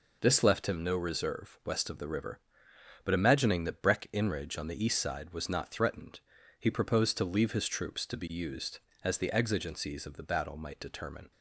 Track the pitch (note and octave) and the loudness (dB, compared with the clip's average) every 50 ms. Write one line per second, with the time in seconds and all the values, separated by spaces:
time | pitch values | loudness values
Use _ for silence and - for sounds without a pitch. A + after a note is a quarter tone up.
0 | _ _ _ _ - B2 - - - G#2 F#2+ - - - F#2 E2 E2 F2+ F#2 F2+ | _ _ _ _ 4 6 6 8 6 6 6 6 0 -4 -2 0 0 0 0 0
1 | E2+ E2+ D#2+ - - D#2 - - - - - _ _ E2 D#2+ - - - D#2+ D2 | 0 -2 -2 0 -2 -2 -2 -4 -10 -14 -20 _ _ -4 -4 -4 -4 -4 -6 -6
2 | - D2+ D#2+ D2 - - - - _ _ _ _ _ - - - - - - - | -4 -4 -4 -4 -4 -6 -10 -10 _ _ _ _ _ -20 -20 -20 -20 -20 -20 -8
3 | _ F#2+ F#2+ F2+ F#2+ A2+ C#3+ C#3+ C3 A2 F#2+ F2 E2 D#2+ - _ - F#2+ G#2+ - | _ 0 2 4 6 6 6 6 6 2 2 2 0 -4 -4 _ 4 4 4 4
4 | - - - G#2 G#2+ G#2 D#2+ C#2+ D2 D2 - - D#2 D#2+ E2 C#2 G#2+ A2+ - - | 0 -4 -2 0 0 0 0 -2 -4 -6 -6 -6 -6 -6 -4 -2 0 0 0 0
5 | - D2+ C2+ C#2 D2+ D2 E2 E2+ - - F2+ E2+ - - - - A2+ - - - | 0 -2 -4 -4 -8 -8 -6 -6 -4 -2 -2 -2 -2 -4 0 0 0 0 0 -4
6 | - - - - _ _ _ - - - _ _ - A#2 - - A2 - A#2 A2 | -16 -16 -16 -20 _ _ _ -20 -20 -20 _ _ 0 0 2 2 0 2 4 4
7 | A2 - - - G#2 F2 F2+ G#2 A2+ G#2+ - A2 - - - - F2 D#2 - - | 4 2 0 -2 -2 0 2 2 2 2 2 -2 -2 -2 -4 -4 -4 -6 -4 -8
8 | - - - - F2+ D#2+ E2 E2+ F2 D2+ C2+ - - - - - _ _ _ _ | -6 -6 -6 -6 -4 -6 -4 -4 -4 -4 -6 -6 -8 -10 -10 -12 _ _ _ _
9 | - F#2 E2+ - F#2 - - A2+ A#2+ A2 G#2+ F2 - E2+ D2+ - - D2 D2 C#2 | -2 -2 0 0 -2 2 2 2 2 2 0 0 -2 -4 -6 -6 -6 -6 -6 -6
10 | - D2+ D2 - D#2 - E2+ E2 D2+ D#2 D2 D#2 D#2 C#2+ C#2 _ - - - - | -8 -10 -12 -12 -4 -2 -2 0 0 -2 -6 -8 -8 -10 -10 _ -12 -12 -10 -10
11 | E2+ D2 C#2 C#2 - - _ _ | -10 -10 -10 -12 -16 -18 _ _